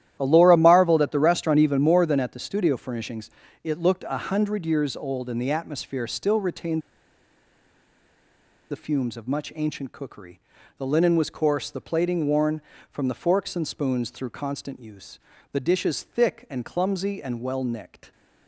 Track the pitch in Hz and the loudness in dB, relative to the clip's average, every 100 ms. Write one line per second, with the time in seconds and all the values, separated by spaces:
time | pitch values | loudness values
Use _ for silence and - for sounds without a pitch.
0 | _ _ 135 160 180 170 165 175 170 160 | _ _ 4 6 8 8 8 8 6 4
1 | 147 147 156 175 170 151 151 139 151 175 | 2 2 2 2 2 4 4 2 4 4
2 | 165 139 127 123 - 202 180 127 - 117 | 2 0 -2 -8 -6 -2 0 -2 -4 -8
3 | 110 113 - _ - _ 160 156 170 185 | -8 -10 -12 _ -20 _ -8 0 0 0
4 | 151 131 - 196 208 208 165 156 147 - | -6 -8 -2 -2 0 -2 0 0 0 -4
5 | 143 131 123 120 123 156 170 143 - 131 | -6 -6 -4 -4 -2 -4 -6 -12 -8 -8
6 | 117 - 196 214 190 - 170 160 - _ | -6 -4 -2 0 -2 -6 -4 -4 -6 _
7 | _ _ _ _ _ _ _ _ _ _ | _ _ _ _ _ _ _ _ _ _
8 | _ _ _ _ _ _ _ 143 - 147 | _ _ _ _ _ _ _ -10 -4 -2
9 | 123 113 110 143 - - 151 - 135 - | -2 -6 -6 -6 -6 -4 -4 -4 -12 -10
10 | 131 - 90 87 _ _ - _ 135 151 | -14 -14 -18 -20 _ _ -20 _ 0 2
11 | 175 165 156 - 156 147 - 175 - 165 | 4 4 0 0 0 0 -4 -12 -4 -2
12 | 175 180 147 147 151 156 _ - - - | 0 -2 0 0 0 -2 _ -20 -14 -4
13 | 131 120 170 190 - 180 156 - 139 127 | -4 -2 0 0 0 -6 -6 -4 -2 -2
14 | 117 - 127 - 139 139 - 131 113 101 | -4 -8 -12 -8 -8 -8 -10 -14 -16 -18
15 | - - _ - _ 143 135 180 165 147 | -20 -20 _ -20 _ -4 0 0 -2 -4
16 | - - 233 - - 131 117 - 190 185 | -8 0 0 0 -10 -8 -6 -4 -2 -2
17 | 196 202 135 117 123 131 127 117 90 - | -4 -6 -8 -6 -6 -4 -4 -6 -10 -20
18 | - _ _ _ | -20 _ _ _